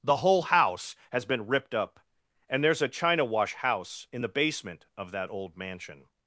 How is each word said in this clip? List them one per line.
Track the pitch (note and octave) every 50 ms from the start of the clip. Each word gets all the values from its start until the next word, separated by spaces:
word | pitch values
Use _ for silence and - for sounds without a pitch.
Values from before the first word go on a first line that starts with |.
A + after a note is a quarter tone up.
| -
"The | C#3 C#3+
whole | C#3 D#3+ F#3 F#3+ F3+ D#3+
house | - F3+ F3 D3 F#2+ F2+ - - - - _ - _
has | - B2 B2
been | - C3+ A#2 G#2
ripped | G#2+ C3 C3+ - _ B2
up | A2+ G2 G2 _ - _ _ _ _ _ _ _ _ _ _
and | C3 C3+ D3
there's | D#3 D#3+ -
a | - -
China | - - E3+ E3+ E3+ E3 C#3
wash | A#2 A2 A2 G#2 G2 -
house | - - B2+ A#2 G2 F2 - - - - _
in | - A#2+
the | A#2+
basement | G#2+ - C#3 D3+ D#3 D3 - - F#2+ E2+ - _ _ _
of | - G2 F2+
that | F#2+ F#2+ F#2 -
old | G#2+ G2 G2 F2+ E2
mansion." | F2+ F#2+ F#2 F#2 F2 - - D2+ C#2 B1+ _ _ _ _